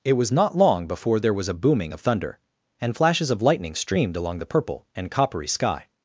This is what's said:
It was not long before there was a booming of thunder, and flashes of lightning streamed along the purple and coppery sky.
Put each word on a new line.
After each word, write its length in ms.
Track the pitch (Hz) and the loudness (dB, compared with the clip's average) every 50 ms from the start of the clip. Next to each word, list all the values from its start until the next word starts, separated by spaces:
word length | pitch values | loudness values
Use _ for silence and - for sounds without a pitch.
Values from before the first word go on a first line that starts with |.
| _ | _
It 100 | 135 135 | 2 2
was 180 | 123 123 101 | 2 2 2
not 260 | 123 160 208 202 - | 2 2 2 2 4
long 300 | 175 196 180 104 87 85 | 4 4 4 4 0 -2
before 320 | 80 87 - - 113 113 110 | -6 -8 -4 -2 0 0 2
there 140 | 107 113 104 | 2 0 0
was 140 | 98 92 | 0 -2
a 60 | 95 90 | -4 -6
booming 400 | 85 90 139 156 113 85 78 | 0 2 2 2 2 -2 -6
of 80 | 80 82 | -8 -4
thunder, 380 | - 123 120 104 - 69 - _ _ _ _ _ _ _ _ _ | -2 0 0 0 -2 -6 -8 _ _ _ _ _ _ _ _ _
and 160 | 120 120 120 | -6 -6 0
flashes 380 | - 160 165 170 - 165 131 | 2 2 2 2 2 0 -2
of 100 | 120 98 | 0 2
lightning 320 | 110 135 165 - 87 80 76 | 4 2 2 2 -2 -8 -8
streamed 420 | - - - 95 185 139 95 82 | -8 -4 0 0 0 2 0 -2
along 220 | 87 87 85 87 | -4 -4 -4 -4
the 80 | 85 82 | -6 -8
purple 400 | _ - 160 - - 71 - _ _ _ | _ 0 0 0 0 -8 -8 _ _ _
and 160 | 95 92 87 | -10 -10 -4
coppery 380 | - 139 139 - - 85 73 | 0 0 0 0 0 -8 -6
sky. 380 | - - - 131 110 85 69 - _ _ _ | -6 -4 -2 -2 -2 -2 -4 -10 _ _ _